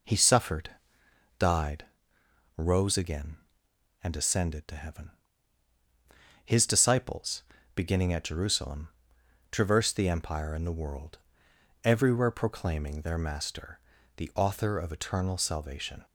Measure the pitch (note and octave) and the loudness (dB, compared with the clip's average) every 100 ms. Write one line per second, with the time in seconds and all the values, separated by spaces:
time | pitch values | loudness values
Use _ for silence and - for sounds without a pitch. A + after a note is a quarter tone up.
0 | - A2 - B2 - D#2 - - _ _ | 0 2 6 6 4 -6 -6 -20 _ _
1 | _ _ _ _ F#2 E2+ D2+ D2 - _ | _ _ _ _ 2 4 0 -6 -14 _
2 | _ _ _ _ _ - E2 F2+ G2 G2 | _ _ _ _ _ -2 2 4 4 0
3 | E2+ D2+ C#2+ D2+ _ _ _ _ _ _ | -2 -6 -8 -14 _ _ _ _ _ _
4 | F2+ D2+ - G2 E2+ D2+ - D2 D#2+ - | -6 -2 0 0 0 -4 -10 -12 -12 -12
5 | D#2 _ _ _ _ _ _ _ _ _ | -18 _ _ _ _ _ _ _ _ _
6 | _ - - - - A2+ - G#2 - C3 | _ -20 -20 -20 0 2 4 4 4 4
7 | - - - - _ - _ - F2 F#2+ | 0 -8 -8 -10 _ -20 _ -4 2 2
8 | F2+ E2+ - D#2+ G2+ - C2+ D2 D#2+ _ | 2 0 -2 -4 0 -2 -2 -10 -12 _
9 | _ _ _ _ _ - G2 G#2+ - - | _ _ _ _ _ -2 4 4 4 0
10 | F#2+ E2+ - D#2 D2+ D#2 E2+ D#2+ D2+ C#2+ | 0 0 -2 -6 -4 -4 -4 -4 -6 -8
11 | D#2 - _ _ _ _ _ _ A#2 A#2 | -12 -20 _ _ _ _ _ _ 2 4
12 | C3 A#2+ A#2+ - A2+ - F#2 D#2 D2 D2+ | 4 4 2 0 -4 -2 -2 -2 -4 -6
13 | E2 E2 D#2 D2 - - - - _ _ | -4 -2 -2 -4 -8 -10 -16 -20 _ _
14 | _ - - - G2 - G#2+ G2+ E2 D#2+ | _ -10 -6 0 0 0 -2 -2 -4 -8
15 | - F#2 F#2 F#2 - D#2 C#2+ C#2+ - C2 | -4 -2 -2 -2 -2 -4 -6 -10 -10 -12
16 | - | -18